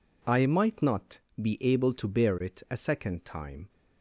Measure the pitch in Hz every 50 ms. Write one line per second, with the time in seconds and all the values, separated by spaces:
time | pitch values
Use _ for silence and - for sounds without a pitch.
0 | _ _ _ _ _ - 120 127 131 131 156 185 214 226 - - 151 143 110 95
1 | - _ - - _ _ _ - 107 107 107 - 135 127 131 127 131 131 123 -
2 | - 104 101 117 117 107 92 87 90 92 _ - - _ 139 - - - 151 -
3 | - 107 90 82 _ - - 82 76 71 69 73 90 - _ _ _ _ _ _